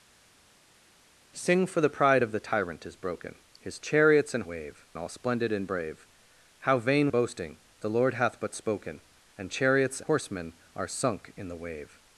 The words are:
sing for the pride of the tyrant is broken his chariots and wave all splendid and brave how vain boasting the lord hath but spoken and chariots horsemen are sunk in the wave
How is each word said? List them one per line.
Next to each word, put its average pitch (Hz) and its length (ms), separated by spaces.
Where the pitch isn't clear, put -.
sing 180 300
for 175 140
the 147 100
pride 135 320
of 110 100
the 107 80
tyrant 92 460
is 87 100
broken - 420
his - 200
chariots 151 560
and 117 80
wave 80 560
all 85 100
splendid 117 440
and 98 160
brave 82 400
how 135 180
vain 139 320
boasting 117 500
the 107 80
lord 123 260
hath 120 240
but - 160
spoken 90 460
and 95 120
chariots 135 520
horsemen 92 520
are 95 100
sunk - 520
in 98 100
the 87 80
wave 80 460